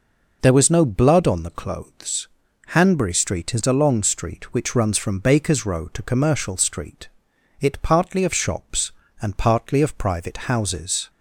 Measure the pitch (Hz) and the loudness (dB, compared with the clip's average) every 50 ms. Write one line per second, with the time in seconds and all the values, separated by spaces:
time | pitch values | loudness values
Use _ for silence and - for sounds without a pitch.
0 | _ _ _ _ _ _ _ _ - 131 127 139 135 - 165 170 165 123 98 - | _ _ _ _ _ _ _ _ 2 4 6 6 4 4 4 4 2 2 2 4
1 | 120 135 160 180 170 160 98 85 82 85 _ - - 95 87 80 80 _ _ _ | 4 6 6 4 4 2 -2 -2 -6 -10 _ -10 -10 -8 -8 -8 -10 _ _ _
2 | - - - - - _ _ _ _ _ _ _ _ - - 156 180 190 185 143 | -10 -8 -8 -8 -10 _ _ _ _ _ _ _ _ 0 2 4 4 4 4 2
3 | 117 90 85 - - - 104 85 - - - 110 - 135 127 139 151 147 127 110 | 0 0 0 -2 -2 -2 -4 -4 -4 -4 -4 0 0 2 2 4 4 4 2 2
4 | 98 - - - - 82 - - - - - 123 - - - 127 110 107 101 - | 0 -2 -2 -4 -8 -10 -10 -12 -16 -4 -4 -4 -4 0 0 2 2 2 0 -2
5 | - 110 98 92 - 127 143 151 - - 156 120 - 104 90 82 80 82 _ - | -2 -4 -4 -2 2 4 4 4 4 0 -2 0 -2 -4 -4 -4 -6 -8 _ -12
6 | - - 123 127 143 156 147 - - - 92 - - - - - 78 - _ _ | -6 -2 -2 0 0 0 0 -2 -4 -8 -4 -2 -4 -4 -4 -8 -10 -12 _ _
7 | - - _ _ _ _ _ _ _ _ _ - 139 139 - - - - 160 170 | -20 -20 _ _ _ _ _ _ _ _ _ -2 -2 -2 -2 -2 0 2 2 2
8 | 180 - - 185 190 170 - - - - 87 - _ _ - - - - - _ | 2 0 -2 -2 -2 -2 -2 -2 -4 -4 -4 -6 _ _ -4 -4 -4 -4 -10 _
9 | _ _ _ - - 104 95 - - 117 113 117 _ - 143 139 151 143 - - | _ _ _ -6 -6 -6 -4 0 2 2 2 2 _ 0 0 0 0 0 -2 -4
10 | - 98 87 85 - - - - - - 127 117 107 95 - 78 82 95 - - | -4 -4 -4 -4 -8 -10 -12 -10 -4 -2 -2 0 0 -2 -6 -8 -6 -6 -6 -6
11 | - - _ _ | -6 -10 _ _